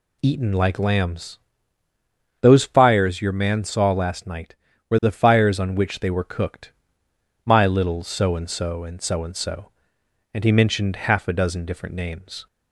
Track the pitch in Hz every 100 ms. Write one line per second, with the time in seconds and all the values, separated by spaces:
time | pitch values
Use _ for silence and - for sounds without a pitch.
0 | _ _ 135 156 113 95 95 92 101 101
1 | 90 82 - - _ _ _ _ _ _
2 | _ _ _ _ 123 135 - 135 127 107
3 | 95 90 98 98 101 107 101 110 101 95
4 | 90 90 - 82 - _ _ _ _ 113
5 | 110 - 117 117 107 95 92 95 98 -
6 | 95 90 90 - 92 - - _ _ _
7 | _ _ _ _ - 113 98 95 90 85
8 | 85 - 95 85 85 - 87 85 85 87
9 | - 85 82 92 - - - _ _ _
10 | _ _ _ 110 110 110 110 - 98 90
11 | - 104 - 90 90 85 85 87 - 87
12 | 87 82 95 - - _ _